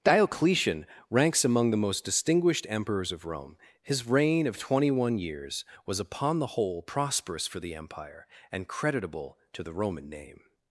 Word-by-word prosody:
Diocletian 170 - +4 0.2
ranks 145 +5 +5
among 120 -2 +4
the 110 - +2
most 100 -2 0
distinguished 165 - +3
emperors 105 -4 -2
of 85 -1 -11
Rome; 80 -5 -10 0.3
his 135 -4 -2
reign 150 +5 +4
of - - -4
twenty 140 +2 +2
one 120 -4 +1
years 75 -5 -7 0.2
was 100 0 -3
upon 145 +9 -2
the 135 -6 -5
whole 90 -2 -1
prosperous 140 +5 -2
for - - -6
the 85 -2 -9
empire, 80 0 -14 0.3
and 95 -1 -7
creditable 135 - -4 0.2
to - - -9
the 80 - -11
Roman 85 -7 -5
name. 75 -1 -16
110 Hz, 165 wpm, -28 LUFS, 85-140 Hz, 0.3 s, ranks